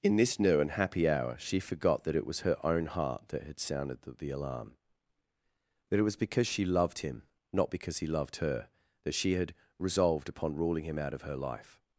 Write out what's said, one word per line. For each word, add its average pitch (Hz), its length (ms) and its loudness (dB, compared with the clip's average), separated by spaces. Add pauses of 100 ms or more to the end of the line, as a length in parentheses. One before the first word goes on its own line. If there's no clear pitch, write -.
In 104 120 6
this 120 240 4
new 92 200 6
and 73 120 2
happy 90 360 2
hour 62 300 0
she - 220 -2
forgot 82 460 0
that 78 100 -2
it 78 100 0
was - 140 -6
her 87 260 0
own 82 220 2
heart 69 400 -4
that - 160 -6
had 73 160 -12
sounded 69 420 -4
the - 120 -14
the 71 180 -8
alarm 65 440 -6 (1160)
that 101 80 4
it 107 80 4
was 104 80 0
because 117 320 0
she - 180 -2
loved 90 340 2
him, 64 240 -8 (280)
not 95 180 2
because 87 300 -4
he 82 80 -4
loved 78 300 -2
her, 71 320 -2 (340)
that 73 100 -4
she 95 200 0
had 90 200 0 (240)
resolved 87 520 2
upon 78 280 -4
ruling 82 280 0
him 78 140 -4
out 71 160 -4
of 65 80 -10
her 71 140 -6
life. 65 460 -8 (160)